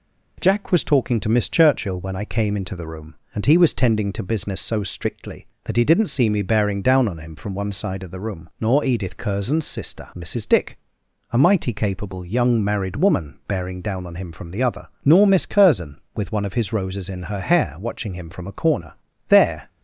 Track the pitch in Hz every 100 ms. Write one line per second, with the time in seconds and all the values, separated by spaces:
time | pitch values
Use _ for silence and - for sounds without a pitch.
0 | _ _ _ - 185 208 - 175 - 143
1 | - 117 110 120 - - 160 - 98 92
2 | 95 95 107 117 107 104 92 87 80 80
3 | 78 - _ 113 113 170 175 - 123 110
4 | 101 95 95 113 - 95 - 110 98 -
5 | 110 _ 107 78 - _ - 101 120 175
6 | 220 - 113 104 95 110 104 101 110 131
7 | 117 82 78 78 104 95 101 95 101 95
8 | 92 92 107 85 - _ 110 139 143 120
9 | 95 - 104 101 101 156 - - - -
10 | 69 - 87 120 - 220 - - _ _
11 | _ _ _ 117 165 202 - - 104 95
12 | 101 92 87 117 123 117 101 104 95 85
13 | 190 139 76 - - 95 90 92 101 95
14 | 90 85 90 - 85 95 127 - - _
15 | 139 170 202 190 - - 196 110 78 71
16 | _ - 101 107 101 120 107 107 92 95
17 | 90 90 90 101 85 170 90 76 107 -
18 | 104 87 82 - 90 - 160 123 78 -
19 | _ _ _ 202 113 80 - _